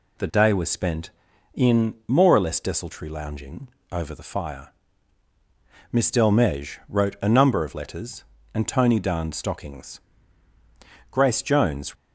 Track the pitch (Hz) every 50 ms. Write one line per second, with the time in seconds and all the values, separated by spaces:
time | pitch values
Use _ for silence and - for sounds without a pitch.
0 | _ _ _ _ 101 85 - 104 107 110 104 95 82 - - - - 87 80 80
1 | 82 - _ _ _ _ _ _ _ _ _ - 127 123 117 117 113 110 - _
2 | _ - 127 156 190 185 147 107 92 80 - - - 98 90 - - 80 - -
3 | - 78 78 78 76 73 73 71 71 67 78 - 135 - _ _ _ _ - 87
4 | 82 73 78 76 80 - - 101 87 78 71 67 69 - _ _ _ _ _ _
5 | _ _ _ _ _ _ _ _ _ _ _ _ _ _ _ - - _ - 120
6 | 113 - - 120 113 107 101 113 120 98 73 69 71 - - - - - - 101
7 | 101 101 - - - 104 113 127 139 139 104 90 78 71 - 78 73 - - 82
8 | 110 120 - - - _ - _ _ _ - 107 107 - - 131 127 120 117 107
9 | 90 98 87 82 80 80 78 - - 101 85 - - 73 69 67 - - - -
10 | _ _ _ _ _ _ _ _ _ _ _ _ _ _ _ _ - - - -
11 | - _ - 131 139 131 - - - - 143 147 120 80 73 69 71 - - _
12 | _ _